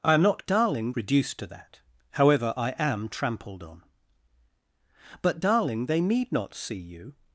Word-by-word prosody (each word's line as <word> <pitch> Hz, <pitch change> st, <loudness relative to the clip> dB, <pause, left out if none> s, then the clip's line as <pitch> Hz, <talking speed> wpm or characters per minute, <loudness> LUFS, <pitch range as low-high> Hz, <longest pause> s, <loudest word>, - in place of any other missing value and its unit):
I 160 Hz, -, +5 dB
am 155 Hz, -, +5 dB
not 200 Hz, +2 st, +3 dB
darling 190 Hz, -, +1 dB
reduced 135 Hz, +4 st, 0 dB
to -, -, -8 dB
that, -, -, -19 dB, 0.3 s
however 140 Hz, -5 st, +4 dB
I 125 Hz, +1 st, -2 dB
am 130 Hz, -9 st, -1 dB
trampled 100 Hz, -5 st, -6 dB
on." 80 Hz, +1 st, -18 dB, 1.4 s
"But, 175 Hz, -2 st, 0 dB
darling, 190 Hz, -, +1 dB
they 160 Hz, +2 st, +1 dB
need 235 Hz, +7 st, 0 dB
not -, -, -3 dB
see 110 Hz, -4 st, -7 dB
you. 85 Hz, +9 st, -15 dB
135 Hz, 155 wpm, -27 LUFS, 110-175 Hz, 1.4 s, I